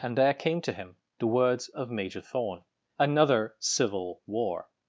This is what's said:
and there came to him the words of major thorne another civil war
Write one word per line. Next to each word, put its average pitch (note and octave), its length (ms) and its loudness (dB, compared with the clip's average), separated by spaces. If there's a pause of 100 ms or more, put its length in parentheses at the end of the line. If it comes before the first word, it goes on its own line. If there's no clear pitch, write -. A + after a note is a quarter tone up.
and B2 140 -2
there C3+ 160 6
came E3 280 -2
to A#2+ 120 -4
him F#2 220 -12 (240)
the A#2 80 2
words B2 420 2
of B2 220 -6
major G2 300 -4
thorne G#2+ 420 -4 (340)
another C#3+ 600 2
civil G2 680 -2
war G2+ 420 -4 (200)